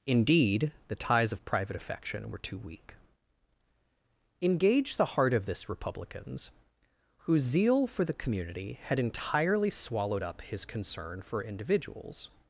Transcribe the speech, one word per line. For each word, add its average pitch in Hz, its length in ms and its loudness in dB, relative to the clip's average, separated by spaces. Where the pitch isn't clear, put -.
Indeed, 123 640 4
the - 80 -4
ties 117 380 2
of - 140 -8
private 104 300 -2
affection - 560 -8
were - 80 -8
too - 200 -10
weak - 380 -14
engage 185 540 4
the 156 100 4
heart 131 280 2
of 104 120 2
this - 220 -4
republicans, - 840 -8
whose 160 220 2
zeal 214 460 4
for 190 180 0
the 156 80 -4
community 95 680 -4
had 135 160 0
entirely 175 680 0
swallowed 104 540 0
up 87 200 -8
his - 240 -6
concern 92 560 -6
for 107 200 -6
individuals. - 880 -4